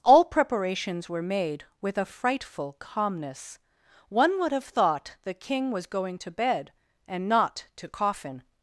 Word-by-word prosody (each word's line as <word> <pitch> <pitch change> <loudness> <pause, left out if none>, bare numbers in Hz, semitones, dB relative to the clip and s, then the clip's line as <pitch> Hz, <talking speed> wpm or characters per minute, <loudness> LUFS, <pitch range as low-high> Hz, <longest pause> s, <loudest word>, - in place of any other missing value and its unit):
All 285 +8 +11
preparations 195 - 0
were 170 -1 -3
made 170 -5 -2
with 200 0 -4
a 200 - +2
frightful 190 - -3
calmness. 160 -10 -5 0.5
One 375 +4 +5
would 335 -4 +1
have 275 -1 0
thought 150 - +1
the 190 - -5
king 265 +8 -2
was 185 -5 -4
going 190 -1 -4
to 180 - -11
bed 235 +8 0 0.4
and 185 0 -5
not 225 0 +3
to - - -13
coffin. 150 -11 -3
195 Hz, 155 wpm, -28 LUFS, 175-250 Hz, 0.5 s, All